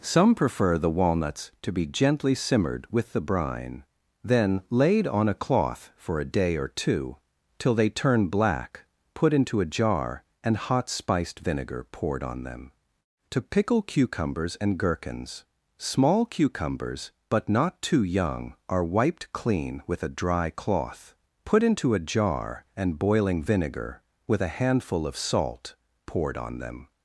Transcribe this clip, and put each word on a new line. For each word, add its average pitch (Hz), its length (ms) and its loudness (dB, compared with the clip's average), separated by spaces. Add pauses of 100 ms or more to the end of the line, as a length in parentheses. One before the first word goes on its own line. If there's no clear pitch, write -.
Some 208 320 6
prefer 101 460 2
the 82 100 2
walnuts 82 600 0 (100)
to 110 100 -4
be 87 140 -2
gently 135 480 2
simmered 78 560 0
with 113 240 -2
the - 80 -2
brine, 65 640 -4 (400)
then 101 480 2
laid 170 340 4
on 107 240 2
a 95 60 0
cloth 80 600 0
for 80 240 -4
a 71 60 -2
day 87 320 0
or 69 100 -4
two 69 500 -4 (420)
till 123 160 2
they 110 140 4
turn 117 360 2
black, 90 600 -2 (280)
put 160 180 2
into 127 300 2
a 90 40 0
jar, 78 580 -2 (200)
and 113 140 2
hot 127 320 -2
spiced - 500 -4
vinegar 65 520 -6
poured 69 320 -4
on 62 200 -8
them. 62 280 -14 (580)
To 127 120 -2
Pickle 208 420 0
Cucumbers 82 720 -2
and 101 240 -2
Gherkins. 65 680 -4 (320)
Small 180 480 2
cucumbers, 67 840 -4 (180)
but 110 200 0
not 123 320 0
too 135 220 2
young, 73 500 -2 (160)
are 90 140 2
wiped 107 480 -2
clean 71 540 -2
with 87 180 -4
a 76 60 -4
dry 87 420 -2
cloth, - 640 -4 (300)
put 214 160 4
into 190 340 2
a 92 40 2
jar, 78 680 -2 (100)
and 87 240 -2
boiling 98 440 2
vinegar, 69 600 -2 (260)
with 104 140 2
a 90 60 0
handful 117 600 0
of 67 100 -6
salt, - 580 -4 (300)
poured 71 320 -2
on 60 220 -8
them. 62 280 -10 (160)